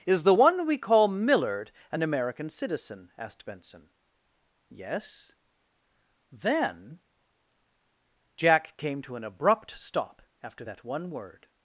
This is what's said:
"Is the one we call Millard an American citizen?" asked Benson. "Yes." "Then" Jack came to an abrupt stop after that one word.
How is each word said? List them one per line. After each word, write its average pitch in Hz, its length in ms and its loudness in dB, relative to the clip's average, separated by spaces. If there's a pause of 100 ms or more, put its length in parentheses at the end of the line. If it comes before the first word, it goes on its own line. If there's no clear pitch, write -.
"Is 180 180 2
the 185 100 8
one 311 360 6
we 302 100 2
call 214 320 4
Millard 185 600 0 (200)
an 160 120 -2
American 147 460 -2
citizen?" 117 680 -6
asked - 280 -12
Benson. 90 460 -14 (800)
"Yes." - 640 -10 (960)
"Then" 139 720 -4 (1400)
Jack 160 400 2
came 143 260 -6
to 123 140 -12
an 113 80 -10
abrupt 139 460 0
stop - 520 -6 (200)
after 117 220 -14
that 107 220 -14
one 156 260 -8
word. 104 380 -14 (160)